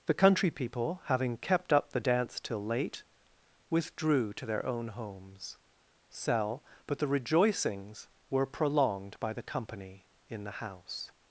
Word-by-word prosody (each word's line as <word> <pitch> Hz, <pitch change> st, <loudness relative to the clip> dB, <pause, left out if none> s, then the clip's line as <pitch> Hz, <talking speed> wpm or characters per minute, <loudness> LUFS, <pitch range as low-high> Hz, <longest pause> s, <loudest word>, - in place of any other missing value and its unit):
The 160 Hz, -, +5 dB
country 195 Hz, 0 st, +7 dB
people, 125 Hz, +4 st, -3 dB
having 130 Hz, -3 st, +1 dB
kept 180 Hz, +5 st, +1 dB
up 145 Hz, -1 st, +5 dB
the -, -, 0 dB
dance 125 Hz, -2 st, +1 dB
till 105 Hz, -3 st, -5 dB
late, 115 Hz, +2 st, -2 dB, 0.7 s
withdrew 155 Hz, -8 st, +1 dB
to -, -, -8 dB
their 110 Hz, -1 st, -2 dB
own 120 Hz, -2 st, -3 dB
homes; 95 Hz, -3 st, -10 dB, 0.5 s
sell 115 Hz, +4 st, -1 dB, 0.2 s
but 145 Hz, -, -2 dB
the 150 Hz, -, +1 dB
rejoicings 140 Hz, -, +2 dB, 0.2 s
were 135 Hz, 0 st, +2 dB
prolonged 135 Hz, -9 st, +1 dB
by 110 Hz, -, -2 dB
the -, -, -8 dB
company 95 Hz, -4 st, -8 dB, 0.2 s
in 110 Hz, -2 st, -7 dB
the 100 Hz, -, -7 dB
house. 95 Hz, -4 st, -8 dB
120 Hz, 145 wpm, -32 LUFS, 105-145 Hz, 0.7 s, country